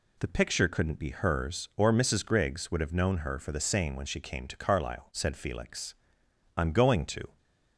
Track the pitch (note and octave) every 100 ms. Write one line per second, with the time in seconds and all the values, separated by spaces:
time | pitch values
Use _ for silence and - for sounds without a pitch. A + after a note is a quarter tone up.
0 | _ _ G2+ - F#3+ - F#2 - D#2+ D2
1 | D2 - F#2+ C#2 C2 - - - G#2+ A2+
2 | B2+ G#2 - A2 D2 C#2+ - E2+ D#2 F2
3 | F#2 F#2 D2 C#2 - D2+ - G#2+ D#2+ C2+
4 | C#2 - - C2 B1+ - - F#2+ B1+ A#1+
5 | - - E2 C2+ C#2 A#1+ A#1+ - - -
6 | _ _ _ _ _ - E2 D#2+ B2+ G#2
7 | - - - _ _ _ _